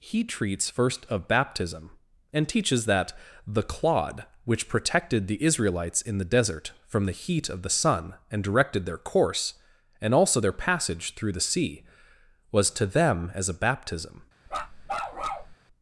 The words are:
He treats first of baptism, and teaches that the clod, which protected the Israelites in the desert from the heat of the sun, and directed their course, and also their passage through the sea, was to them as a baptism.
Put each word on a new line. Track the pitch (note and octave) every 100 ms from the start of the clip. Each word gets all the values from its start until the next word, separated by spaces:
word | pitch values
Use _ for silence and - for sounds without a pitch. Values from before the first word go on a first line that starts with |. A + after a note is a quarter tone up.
He | - A3
treats | A#3 - G#2+ F#2+
first | - - B2 - -
of | G#2 -
baptism, | A#2 C#3+ - F2 D#2+ D#2+ - _ _ _
and | D3+ D3+
teaches | A3+ - B2 A2
that | G2 F2 - - -
the | - G#2+
clod, | - - D#3+ C#3 D2 - - -
which | - A2+ -
protected | A2+ - F3 - A#2 G2
the | G#2+
Israelites | D#3 D3 G#2 F2 E2+ -
in | - G2
the |
desert | F2+ A#2+ A2+ D#2 - - _
from | G#2+
the | G2
heat | - - E3+ -
of | F#2+
the | F#2
sun, | - E3 G2+ D2+ - _
and | G#2+
directed | G2 A2 C#3 G2+ F2
their | E2
course, | - F#3+ F#2 - - - _ _ _ _
and | A2
also | C3+ F#3+ C3+
their | G2+
passage | - - F3 - E2+ -
through | - A2
the | F2+
sea, | - F#3 A#2 D2 - - - - _ _ _
was | G#2 G2+
to | -
them | G#2 C#3 E3 F2+ F2
as | G2 F#2+
a |
baptism. | E2 A2+ C3 - E2+ D2+ - - _ - - - - - - - - - - - - _ _